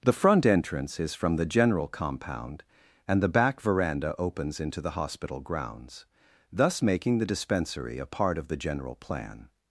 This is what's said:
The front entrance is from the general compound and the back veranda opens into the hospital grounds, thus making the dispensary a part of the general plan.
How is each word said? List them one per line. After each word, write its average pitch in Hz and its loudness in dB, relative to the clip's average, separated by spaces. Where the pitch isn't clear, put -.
The 123 4
front 190 6
entrance 80 2
is 80 -2
from 85 0
the 82 0
general 98 2
compound 67 -8
and 98 4
the 98 4
back 120 4
veranda 80 0
opens 76 -4
into 78 -6
the 78 -4
hospital 71 -6
grounds, 60 -8
thus 147 2
making 113 2
the 113 0
dispensary 76 -4
a 67 -8
part 90 -2
of 73 -10
the 78 -4
general 69 -6
plan. 55 -10